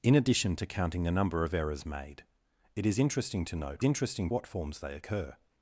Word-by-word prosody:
In 125 +3 +8
addition 125 - +5
to - - -4
counting 90 -3 -2
the 85 - +1
number 90 -3 +2
of 85 - -2
errors 75 -5 -2
made, 70 -1 -9 0.5
it 105 +1 0
is 105 - +3
interesting 130 - +1
to 85 - -6
note 70 - -6
interesting 130 - +1
what 125 - -1
forms 80 -5 -7
they 70 -1 -8
occur. 85 -1 -6
90 Hz, 205 wpm, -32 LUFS, 75-110 Hz, 0.5 s, In